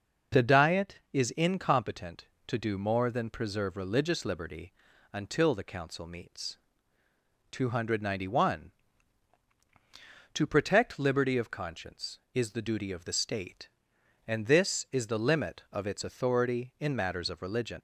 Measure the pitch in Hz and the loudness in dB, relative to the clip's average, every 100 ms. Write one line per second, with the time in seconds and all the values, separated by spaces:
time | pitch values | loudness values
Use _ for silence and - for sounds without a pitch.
0 | _ _ _ 131 120 139 151 185 202 - | _ _ _ 2 8 8 8 4 -2 -10
1 | _ 139 120 - 170 190 - 135 107 - | _ 0 0 2 0 0 2 2 2 -8
2 | 87 - - _ - 117 110 95 104 117 | -12 -14 -20 _ -6 -4 -2 -2 0 2
3 | 123 117 113 - 110 101 98 98 92 117 | 0 -2 -6 -6 -6 -2 -4 -4 -2 0
4 | 156 165 107 87 82 80 85 _ _ _ | 0 -2 -4 -6 -6 -10 -14 _ _ _
5 | _ 104 101 - 160 101 - 90 80 - | _ -10 -6 2 2 2 -6 -10 -10 -12
6 | 85 87 - - - - _ _ _ _ | -10 -12 -14 -12 -12 -12 _ _ _ _
7 | _ _ _ _ _ - 127 120 113 110 | _ _ _ _ _ -4 -2 0 0 -2
8 | 104 95 95 123 180 85 78 _ _ _ | 0 -4 -2 2 2 0 -8 _ _ _
9 | _ _ _ _ _ _ _ _ _ - | _ _ _ _ _ _ _ _ _ -20
10 | - - - - 151 151 - 196 240 - | -20 -20 -12 -2 4 4 6 4 4 0
11 | 139 135 135 127 113 - 87 82 - - | 2 2 2 0 -2 -6 -8 -8 -16 -12
12 | - - _ 127 113 120 110 107 98 87 | -14 -14 _ -2 -2 -4 -2 -2 -2 -6
13 | - - - 117 90 _ - _ _ _ | -4 -4 -2 -4 -6 _ -20 _ _ _
14 | _ _ - 110 110 156 196 - - 131 | _ _ -4 -4 6 6 6 -2 -2 -4
15 | 110 110 120 156 92 - _ 104 101 95 | -2 0 2 2 0 -8 _ -4 -4 -6
16 | 92 - 127 123 123 120 123 _ 147 127 | -8 -2 2 2 2 -2 -6 _ -4 0
17 | 92 87 87 85 92 113 110 85 | -2 -2 -6 -6 -4 -4 -4 -8